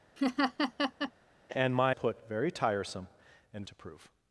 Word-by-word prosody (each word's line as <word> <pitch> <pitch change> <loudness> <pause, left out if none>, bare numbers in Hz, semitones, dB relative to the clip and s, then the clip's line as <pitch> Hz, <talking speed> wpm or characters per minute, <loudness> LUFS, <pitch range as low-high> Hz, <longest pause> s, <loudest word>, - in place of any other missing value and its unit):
And 130 -1 +3
my 130 +1 +5
put 115 -3 -1
very 110 +11 0
tiresome 95 - -1 0.5
and 100 -1 -10
to 95 - -15
prove." - - -18
110 Hz, 110 wpm, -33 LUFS, 100-130 Hz, 0.5 s, my